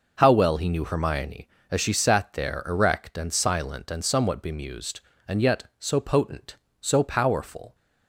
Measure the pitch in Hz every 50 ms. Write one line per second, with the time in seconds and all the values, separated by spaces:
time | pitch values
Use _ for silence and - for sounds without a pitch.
0 | _ _ _ - 135 135 127 107 92 82 80 76 80 87 85 82 - - 104 85
1 | 80 80 76 69 69 71 - - - _ _ _ _ _ 104 92 - 104 104 -
2 | - 120 110 101 98 _ - - 71 69 - - - - 87 90 107 90 76 -
3 | - - _ 82 82 85 - - - 92 90 82 76 67 69 65 - - 82 85
4 | 85 - - 135 127 98 76 - - 82 78 76 69 65 64 60 - - - -
5 | _ _ _ _ _ - 98 104 113 127 117 - - _ _ _ - - - 139
6 | - - - 143 - - - - _ - - _ _ _ _ _ - - - 139
7 | 143 - - 120 123 131 107 76 - - - - - - _ _ _ _ _ _
8 | _